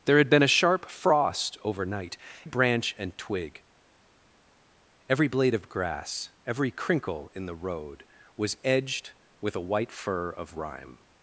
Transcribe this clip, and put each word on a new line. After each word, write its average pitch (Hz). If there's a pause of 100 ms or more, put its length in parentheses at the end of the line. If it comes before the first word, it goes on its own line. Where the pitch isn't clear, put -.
There 139
had 143
been 147
a 139
sharp 180
frost -
overnight. 95 (260)
Branch 123
and 95
twig, 87 (1400)
every 135
blade 131
of 101
grass, 82 (140)
every 123
crinkle 92
in 95
the 87
road 82 (320)
was 104
edged 131 (280)
with 104
a 90
white 104
fur 87
of 82
rime. 67 (220)